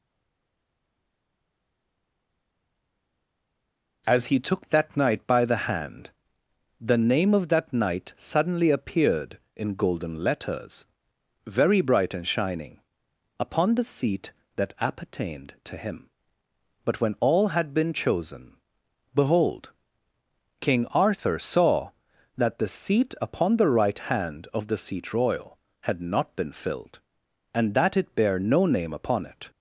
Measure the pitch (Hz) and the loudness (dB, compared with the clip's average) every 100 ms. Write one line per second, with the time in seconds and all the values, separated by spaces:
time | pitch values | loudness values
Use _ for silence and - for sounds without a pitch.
0 | _ _ _ _ _ _ _ _ _ _ | _ _ _ _ _ _ _ _ _ _
1 | _ _ _ _ _ _ _ _ _ _ | _ _ _ _ _ _ _ _ _ _
2 | _ _ _ _ _ _ _ _ _ _ | _ _ _ _ _ _ _ _ _ _
3 | _ _ _ _ _ _ _ _ _ _ | _ _ _ _ _ _ _ _ _ _
4 | - 123 - 131 - 185 - 156 - 143 | 0 2 2 0 0 -4 0 0 0 0
5 | 135 110 - 123 120 110 - 90 73 50 | 0 0 2 2 2 0 -2 -4 -6 -12
6 | - _ _ _ _ _ _ _ 113 117 | -20 _ _ _ _ _ _ _ 2 4
7 | 113 131 196 208 165 160 - 120 101 90 | 4 4 4 2 2 0 0 0 0 -2
8 | - - - 156 160 175 165 139 - 170 | -8 -12 -2 0 0 2 2 2 0 2
9 | 135 80 69 - _ - 104 98 95 87 | 2 2 -4 -14 _ -6 -6 0 0 0
10 | 85 80 95 147 - 76 - - - _ | -4 -2 -2 -2 -4 -6 -8 -10 -10 _
11 | _ _ _ _ - 101 160 208 135 117 | _ _ _ _ -6 2 4 4 4 2
12 | 92 90 90 - 98 87 73 - _ _ | 2 -4 -4 -2 -2 -4 -8 -16 _ _
13 | _ _ _ _ - - 190 233 226 - | _ _ _ _ -4 0 2 2 0 -2
14 | 117 98 - _ _ - 98 - 120 - | -2 -2 -6 _ _ -4 -4 -2 -4 -4
15 | - - 98 71 69 - - 107 101 82 | -10 -6 -6 -8 -14 -16 -14 -10 -8 -10
16 | 65 _ _ _ _ _ _ _ - - | -16 _ _ _ _ _ _ _ -4 -2
17 | 110 104 123 170 208 160 156 147 165 160 | -2 2 2 4 2 0 -2 -2 -2 0
18 | 135 92 80 65 64 _ _ _ _ _ | 0 0 -4 -12 -18 _ _ _ _ _
19 | _ 143 139 175 127 55 - _ _ _ | _ 0 4 4 2 -2 -14 _ _ _
20 | _ _ _ _ _ _ - 127 117 151 | _ _ _ _ _ _ 0 2 2 2
21 | 202 202 - 80 - 175 170 82 67 _ | 2 2 -2 -2 0 2 4 2 -2 _
22 | _ _ _ - 120 - 104 - - 208 | _ _ _ -2 -2 0 -4 -4 0 0
23 | 254 - 113 - 175 226 185 113 104 - | 0 -4 -8 -2 0 2 4 4 2 -2
24 | - 117 85 73 - 110 104 107 - 95 | -2 -2 -2 -8 -6 -6 -4 -6 -4 -8
25 | - 113 123 92 - _ _ _ - 87 | -4 -2 0 -2 -8 _ _ _ -6 -4
26 | 87 107 143 - 78 - 92 67 52 - | -2 -4 -4 -6 -6 -4 -6 -6 -10 -20
27 | _ _ _ _ _ 117 110 110 175 196 | _ _ _ _ _ -2 0 2 2 0
28 | 175 - 107 92 101 147 190 110 82 78 | -2 0 2 2 2 2 2 0 -2 -8
29 | - 117 82 - - _ | -2 -4 -4 -14 -20 _